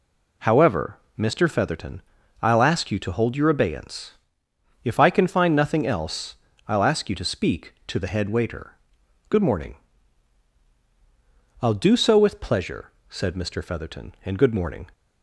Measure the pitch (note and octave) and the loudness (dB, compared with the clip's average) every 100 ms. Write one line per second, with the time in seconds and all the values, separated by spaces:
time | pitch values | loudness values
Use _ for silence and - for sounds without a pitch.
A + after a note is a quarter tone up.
0 | _ _ _ _ - A#2 D#3+ E2+ - - | _ _ _ _ 2 6 4 2 -6 -12
1 | _ - G#2+ - E3+ - F#2 D#2+ D2 F#2+ | _ -4 -4 0 0 0 -2 -4 -8 -14
2 | _ _ _ _ A2+ A#2 C3+ E3 - G2+ | _ _ _ _ 2 4 4 2 -4 -6
3 | - A2 A#2 B2+ D3+ C#3+ G2 C#2 - - | -4 -2 -2 2 0 2 -2 -2 -12 -16
4 | - _ _ _ _ _ _ _ A#2+ - | -18 _ _ _ _ _ _ _ -4 4
5 | D#3 F3+ F#3 F3+ F3 D3 D3 D#3+ A2+ F#2+ | 4 4 0 2 2 2 2 0 -2 -4
6 | D#2 - - - _ _ - G#2 A2 D#3 | -6 -10 -12 -18 _ _ -4 0 2 0
7 | - F#2+ F#2+ - G3 F2 - _ - G2+ | -6 -6 -6 -2 -2 -2 -8 _ -8 -6
8 | F2+ G#2+ G2+ A2+ A2+ - - _ _ _ | -4 -4 -2 -2 -2 -6 -18 _ _ _
9 | _ _ _ G#3+ F3+ F2+ A#1+ - _ _ | _ _ _ 2 2 0 -4 -16 _ _
10 | _ _ _ _ _ _ _ _ _ _ | _ _ _ _ _ _ _ _ _ _
11 | _ _ _ _ _ - A#2+ G#2 F#3 A#3+ | _ _ _ _ _ -2 -2 2 4 4
12 | - G#3+ G#3 - - G#2 E2+ A1 - _ | 6 6 4 0 -2 -2 -2 -12 -16 _
13 | _ - F#2 F2 E2+ - - F2 D#2+ - | _ -6 -4 -4 -6 -8 -6 -8 -8 -12
14 | A1 - G2 G2 C3+ G#2+ E2+ - F2 _ | -16 -12 -8 0 2 2 -4 -8 -16 _
15 | _ _ | _ _